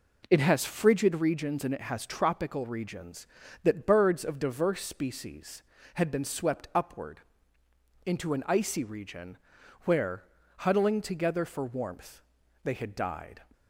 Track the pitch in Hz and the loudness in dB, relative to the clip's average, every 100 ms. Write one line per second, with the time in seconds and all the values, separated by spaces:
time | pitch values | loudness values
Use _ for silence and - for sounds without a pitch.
0 | _ _ - 165 147 143 - - 214 208 | _ _ 4 4 6 4 2 4 6 6
1 | 202 165 160 160 147 147 131 135 - 127 | 4 4 0 0 -2 -2 -2 -4 -4 -6
2 | - - 185 175 160 147 117 117 104 92 | -6 0 0 0 -4 -4 -4 -6 -6 -10
3 | 87 - - - - - 170 156 - 214 | -12 -16 -20 -20 -20 2 2 2 4 6
4 | 196 175 - 143 139 123 175 185 - - | 6 4 -4 -2 -4 0 -2 -2 -8 -4
5 | 131 - 82 73 - - _ _ - - | -6 -6 -12 -14 -16 -20 _ _ -12 -2
6 | 165 139 139 - 165 139 - - - - | 0 0 -4 0 0 0 -2 -2 -2 -10
7 | 76 78 _ _ _ _ _ _ _ _ | -10 -12 _ _ _ _ _ _ _ _
8 | - 180 165 139 - 190 208 175 107 107 | -4 -4 -2 -2 2 0 2 -4 -4 -8
9 | 98 90 90 - _ - - - - 165 | -10 -12 -14 -16 _ -20 -20 -8 0 2
10 | 95 90 _ _ _ - 185 196 202 214 | 2 -4 _ _ _ -4 2 4 2 0
11 | - 170 170 170 165 - 131 127 110 87 | -4 -2 -2 0 -4 -6 -6 -4 -6 -8
12 | - - _ _ _ _ 147 123 110 104 | -18 -20 _ _ _ _ -6 -4 -6 -4
13 | 92 80 82 - _ _ | -4 -4 -12 -20 _ _